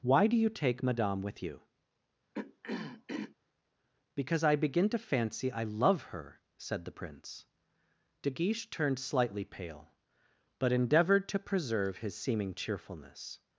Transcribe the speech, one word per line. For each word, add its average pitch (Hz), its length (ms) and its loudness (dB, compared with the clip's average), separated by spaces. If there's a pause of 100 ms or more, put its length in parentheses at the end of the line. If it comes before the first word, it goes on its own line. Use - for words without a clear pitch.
Why 135 220 6
do 226 100 4
you 226 140 4
take 131 340 0
Madame 110 400 0
with 101 220 -6
you?" 76 160 -8 (2500)
"Because 147 280 0
I 151 140 6
begin 151 340 2
to 233 80 -2
fancy 123 520 0
I 113 120 -4
love 117 500 2
her," 73 280 -12 (180)
said 90 260 -6
the 92 60 -10
prince. - 560 -12 (760)
De 143 80 -2
Guiche 170 400 -2
turned 139 300 0
slightly 107 440 0
pale, 80 460 -10 (720)
but 127 120 2
endeavored 160 580 4
to 196 100 -2
preserve 113 600 -2
his 104 160 -6
seeming 104 380 -2
cheerfulness. - 840 -8 (200)